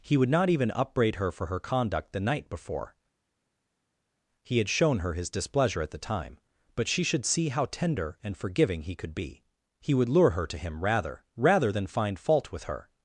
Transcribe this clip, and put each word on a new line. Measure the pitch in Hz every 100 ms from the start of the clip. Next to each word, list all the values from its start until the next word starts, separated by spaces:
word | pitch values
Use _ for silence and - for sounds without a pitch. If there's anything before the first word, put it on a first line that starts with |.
He | - 143
would | 123
not | 160 185
even | 165 117
upbraid | - 131 - 110
her | 95 95
for | - 80
her | 92
conduct | - 131 117 82 -
the | 98
night | 101 147 -
before; | - - 76 - _ _ _ _ _ _ _ _ _ _ _ _ _ _ _
he | - 120
had | 104
shown | - 160 117
her | 87
his | 82 87
displeasure | 98 - 143 123 87
at | 78
the | 78
time; | - 104 76 67 _ _ _
but | - 113
she | -
should | 175 156 -
see | - 165
how | 135 127
tender | - 175 127 78 -
and | 104
forgiving | 95 101 90 139 85
he | 78
could | 90 85
be. | 78 78 60 _ _ _ _
He | -
would | 131 120
lure | 156 156
her | 85 82
to | 80
him | 87 78
rather | 95 113 80 62 _ -
rather | 139 196 117
than | 101 95
find | - 104 98
fault | - 156 -
with | 85
her. | - 65 - _